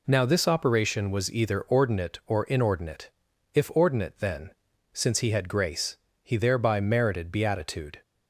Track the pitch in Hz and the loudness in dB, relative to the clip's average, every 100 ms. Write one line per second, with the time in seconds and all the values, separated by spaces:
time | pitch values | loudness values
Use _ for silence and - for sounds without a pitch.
0 | - 131 123 175 - 165 131 113 107 110 | 2 2 4 2 2 2 2 2 2 -2
1 | 101 98 92 113 113 98 - 127 131 101 | -2 -2 -2 -2 0 -2 2 2 2 0
2 | 87 - - 107 - 131 113 87 82 76 | -4 -10 -4 -2 0 0 2 0 -6 -12
3 | - _ _ _ _ 147 - 156 175 127 | -18 _ _ _ _ -2 0 2 2 2
4 | 82 _ 101 73 82 _ _ _ _ - | -4 _ -4 -4 -12 _ _ _ _ -4
5 | 135 110 117 104 90 101 90 73 - - | -2 0 0 -2 -2 -2 -2 -4 -8 -10
6 | _ _ - 113 117 127 113 104 101 117 | _ _ -4 0 2 2 2 2 2 2
7 | 113 87 85 104 107 98 78 - 73 - | 2 -2 -4 -2 0 -2 -6 -10 -10 -16
8 | _ _ | _ _